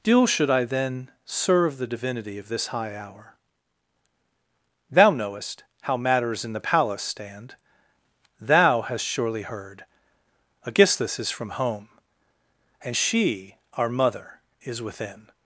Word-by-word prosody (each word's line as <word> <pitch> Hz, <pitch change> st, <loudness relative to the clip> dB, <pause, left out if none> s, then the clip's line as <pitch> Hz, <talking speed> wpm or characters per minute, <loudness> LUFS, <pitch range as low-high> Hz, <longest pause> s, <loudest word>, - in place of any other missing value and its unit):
Still 245 Hz, +3 st, +6 dB
should 150 Hz, -10 st, +2 dB
I 130 Hz, -2 st, +3 dB
then 130 Hz, 0 st, -4 dB
Serve 175 Hz, -6 st, +2 dB
the 130 Hz, -, -4 dB
divinity 120 Hz, -3 st, -6 dB
of 100 Hz, +1 st, -14 dB
this 115 Hz, -, -2 dB
high 110 Hz, -4 st, -6 dB
hour! 105 Hz, +2 st, -16 dB, 1.5 s
Thou -, -, +8 dB
knowest 100 Hz, -1 st, -7 dB, 0.2 s
how 135 Hz, -, -1 dB
matters 125 Hz, -3 st, 0 dB
in 115 Hz, -2 st, -8 dB
the 110 Hz, -, -5 dB
palace 145 Hz, -8 st, +1 dB
stand. 105 Hz, +4 st, -9 dB, 0.9 s
Thou -, -, +5 dB
hast -, -, -5 dB
surely 115 Hz, -2 st, -3 dB
heard, 100 Hz, -2 st, -13 dB, 0.8 s
Aegisthus -, -, +4 dB
is -, -, -3 dB
from -, -, -6 dB
home, 110 Hz, -5 st, -4 dB, 0.9 s
And 120 Hz, -1 st, -4 dB
she, 105 Hz, -, 0 dB, 0.2 s
our 120 Hz, -2 st, -1 dB
mother, 125 Hz, +2 st, -2 dB, 0.2 s
is 120 Hz, -1 st, -8 dB
within. 110 Hz, -1 st, -10 dB
115 Hz, 130 wpm, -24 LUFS, 105-130 Hz, 1.5 s, Thou